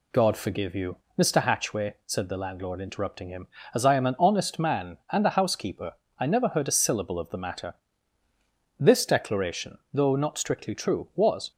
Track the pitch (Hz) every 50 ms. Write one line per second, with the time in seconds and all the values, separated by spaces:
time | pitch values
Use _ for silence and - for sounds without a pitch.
0 | _ _ - 127 113 107 101 - - 110 92 104 101 92 - 98 92 90 92 _
1 | _ _ _ - 175 - - 156 - 123 113 - - - - 107 104 104 - _
2 | _ - - 117 98 92 95 92 95 95 95 90 95 90 92 92 95 95 - -
3 | 101 92 - - 95 90 90 90 - _ _ - - - - 123 117 135 139 135
4 | 127 127 131 - 175 190 214 196 - - - - 160 160 135 101 90 90 85 _
5 | _ _ - 202 208 190 - 190 190 180 - - - 98 - - 92 85 - _
6 | _ _ _ - 127 143 196 247 - 156 - 160 139 - - - - - 135 104
7 | 92 - 90 85 82 - - 92 92 90 - - - 87 - _ _ _ _ _
8 | _ _ _ _ _ _ _ _ _ _ _ _ _ _ _ - 139 170 247 -
9 | - - 156 123 - - 110 98 95 87 82 - - - - - _ _ - 135
10 | 143 135 135 139 147 151 - - - - 139 - - - 104 - - 196 170 87
11 | 92 - _ 165 208 214 135 98 - - _